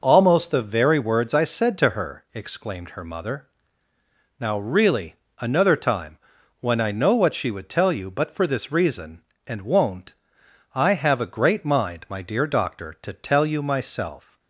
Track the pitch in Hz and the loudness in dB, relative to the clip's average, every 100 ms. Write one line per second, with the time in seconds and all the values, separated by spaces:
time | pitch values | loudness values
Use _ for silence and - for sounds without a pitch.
0 | 135 160 190 170 - 139 107 113 135 156 | 8 6 8 4 2 -2 0 2 4 2
1 | 110 113 117 147 160 - 233 190 127 107 | 2 0 2 0 0 0 -2 2 0 0
2 | 80 69 _ 117 - - 113 90 87 - | -8 -10 _ -12 -12 -10 -8 -8 -10 -12
3 | 82 82 95 147 _ _ _ _ _ _ | -10 -8 -6 -8 _ _ _ _ _ _
4 | _ _ _ _ 117 104 104 170 220 120 | _ _ _ _ -4 -2 0 2 2 0
5 | 82 _ _ _ 120 143 196 156 - 98 | -6 _ _ _ -2 2 4 4 2 -2
6 | 78 80 _ _ _ _ 123 117 110 101 | -6 -18 _ _ _ _ -2 0 0 2
7 | 156 240 175 - 127 98 92 - 185 131 | 2 4 2 0 -6 -6 -4 0 0 0
8 | 95 95 156 - 175 131 - 160 175 113 | -6 -6 -6 -2 -2 -2 -2 0 0 -2
9 | 80 85 _ _ - 113 98 190 123 90 | -12 -16 _ _ -10 -10 0 2 2 -4
10 | - _ _ _ _ _ _ 131 156 185 | -16 _ _ _ _ _ _ 0 0 2
11 | 147 131 107 - 135 214 147 143 95 85 | 2 0 -2 0 0 2 0 0 0 -8
12 | - 95 90 107 151 139 90 - 80 - | -10 -10 -6 -4 0 0 -2 -6 -14 -12
13 | - - - 143 156 151 143 135 - - | -14 -14 0 2 2 -2 -2 -4 -4 -6
14 | 87 71 _ _ | -8 -8 _ _